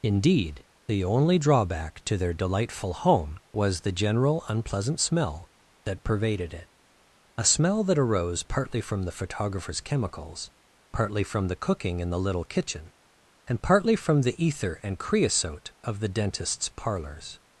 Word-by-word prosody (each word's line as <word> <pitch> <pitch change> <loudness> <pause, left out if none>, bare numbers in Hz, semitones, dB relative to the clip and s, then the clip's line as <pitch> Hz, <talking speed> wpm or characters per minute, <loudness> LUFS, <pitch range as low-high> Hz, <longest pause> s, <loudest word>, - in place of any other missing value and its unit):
Indeed, 100 - +2 0.2
the 100 -3 0
only 140 - +4
drawback 100 - +2
to 105 - 0
their 90 -2 -1
delightful 95 +2 -2
home 75 -1 +2 0.2
was 100 -5 0
the 100 - -2
general 115 - +2
unpleasant 115 - -2
smell 95 - 0 0.3
that - - -6
pervaded 105 -6 -1
it 85 0 -14 0.7
a - - -2
smell 195 +8 +6
that 190 -4 +2
arose 95 -10 +1
partly 130 -3 -3
from 105 -3 -4
the 90 - -5
photographer's 95 0 -5
chemicals, 130 -9 -5 0.4
partly 105 -2 -1
from 100 0 -2
the 90 - -3
cooking 95 - -2
in 85 0 -4
the 85 0 -2
little 95 -2 -1
kitchen, 80 +1 -4 0.6
and 120 -2 -2
partly 205 +5 +5
from 155 -8 +3
the 125 -1 +1
ether 125 - -1
and 95 -3 -6
creosote - - +1
of 110 -4 -6
the 110 - -1
dentist's 100 -1 -1
"Parlors." 75 -1 -7
105 Hz, 150 wpm, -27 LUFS, 90-130 Hz, 0.7 s, smell